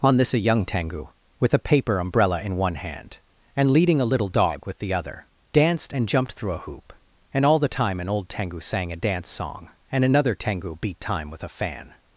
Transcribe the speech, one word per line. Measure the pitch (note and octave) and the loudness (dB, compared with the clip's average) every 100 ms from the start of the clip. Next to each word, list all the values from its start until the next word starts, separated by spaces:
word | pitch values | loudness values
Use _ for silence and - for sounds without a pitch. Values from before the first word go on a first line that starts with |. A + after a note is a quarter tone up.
On | C3+ B2+ | 4 4
this | C3 | 4
a | A#2+ | 4
young | G#2 A2+ | 2 2
Tengu, | F#2 F#2+ D#2+ D#2+ - _ _ _ | 0 -2 -4 -8 -12 _ _ _
with | B2 | 2
a | C#3 | 2
paper | - C#3+ A#2+ F#2+ | 4 2 4 0
umbrella | F2+ A2+ G2 F2 | 0 2 2 0
in | G2+ | -2
one | F#2 F#2+ | -2 -2
hand, | D#2+ E2 D2 - - _ _ _ | -2 -10 -12 -16 -20 _ _ _
and | - C#3 | 0 4
leading | C#3 F3 D3+ | 6 6 4
a | |
little | A#2 B2+ G2 | 2 0 0
dog | G#2+ F2+ D2+ | 2 2 0
with | - - | -10 -8
the | G2+ | -4
other, | F#2 D#2+ - - _ _ | -4 -4 -14 -18 _ _
danced | D3+ D#3+ E3+ - | 2 2 0 -2
and | C3+ A2 | -2 0
jumped | C3+ B2+ | 0 0
through | - G2+ | -6 -6
a | E2 | -6
hoop. | - D2 - - _ _ _ | -8 -14 -18 -20 _ _ _
And | C3+ | 0
all | C#3+ D#3 | 4 4
the | C#3 | 2
time | - A2 F#2 | 0 -2 -2
an | F2+ | -2
old | G#2 F#2+ | -4 -4
Tengu | - F#2 E2+ | -6 -6 -4
sang | - G#2 F2 | -2 -2 -4
a | E2+ | -2
dance | G#2+ F2+ - | -2 -2 -4
song, | - D#2 - E2+ _ _ | -4 -6 -8 -18 _ _
and | C3+ | 0
another | C3 C#3 C3+ G2+ | 4 4 2 -2
Tengu | - F#2+ F2+ D#2+ | -4 -4 -6 -6
beat | G#2+ E2+ | -6 -6
time | - F#2 D2+ | -6 -6 -6
with | D#2+ | -12
a | E2 | -14
fan. | - F#2+ B1+ A#1+ - _ | -6 -6 -6 -16 -20 _